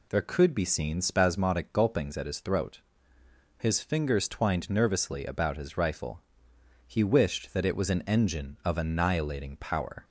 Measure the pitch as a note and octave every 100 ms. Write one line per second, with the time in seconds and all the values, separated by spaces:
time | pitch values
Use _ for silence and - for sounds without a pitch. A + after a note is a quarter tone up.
0 | _ G2+ - - F3+ B2+ F2+ - D2+ E2+
1 | F2+ - F#2 F#2+ F#2 E2+ D#2+ - A2+ -
2 | C#2+ C#2+ C#2+ D2 - F#2 A#1+ - _ _
3 | _ _ - - _ _ A#2 - - D#3
4 | D3 G#2+ - - G#2+ F2+ - G2+ A#2 F#2
5 | - C#2 - - D#2+ D2 C#2 - E2 D#2
6 | B1 G#1 _ _ _ _ - _ _ A2+
7 | G2+ C3+ F#2+ - - G2 F#2 F2+ F#2 F#2
8 | - A2 G#2 D#2 C#2 C#2+ F2+ E2 D#2+ E2
9 | F2 F2+ D2+ C#2+ C#2 C#2+ - D#2+ C2 -
10 | -